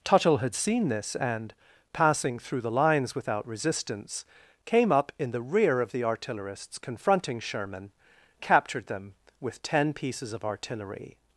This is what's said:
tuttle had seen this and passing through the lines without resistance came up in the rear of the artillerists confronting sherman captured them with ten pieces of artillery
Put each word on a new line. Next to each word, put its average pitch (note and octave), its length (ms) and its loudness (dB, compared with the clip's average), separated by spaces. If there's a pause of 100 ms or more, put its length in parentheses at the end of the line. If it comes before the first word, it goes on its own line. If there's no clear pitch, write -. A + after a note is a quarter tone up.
tuttle F3+ 340 6
had B2+ 180 -2
seen A3 340 0
this A2 260 -4
and A2+ 380 -4 (400)
passing D3 460 2
through C3 220 -6
the A2+ 100 -2
lines C#3 420 2
without A2 340 -4
resistance A2+ 760 -6 (400)
came A3+ 260 4
up C#3 260 4
in C3 140 -4
the A#2+ 100 -4
rear C#3+ 400 2
of A#2 100 -2
the B2 120 -2
artillerists G#2+ 720 -6
confronting C3+ 640 0
sherman G2+ 520 -8 (500)
captured C#3 460 4
them G2 280 -8 (260)
with - 220 -8
ten D3+ 300 2
pieces B2 400 -6
of A2+ 120 -8
artillery G#2 720 -8 (200)